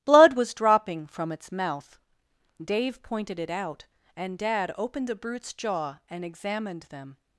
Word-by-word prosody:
Blood 295 0 +11
was 240 -2 0
dropping 215 -8 +3
from 165 +2 -6
its 160 +2 -11
mouth. 175 -7 -5 0.6
Dave 230 +8 -2
pointed 210 -5 -6
it 165 0 -5
out, 170 -5 -6 0.3
and 185 +1 -7
Dad 210 -5 -1
opened 250 +5 -4
the 235 - -3
brute's 235 +3 -8
jaw 160 -9 -4
and 175 +1 -9
examined 190 0 -6
them. 135 -2 -16
195 Hz, 155 wpm, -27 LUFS, 165-225 Hz, 0.6 s, Blood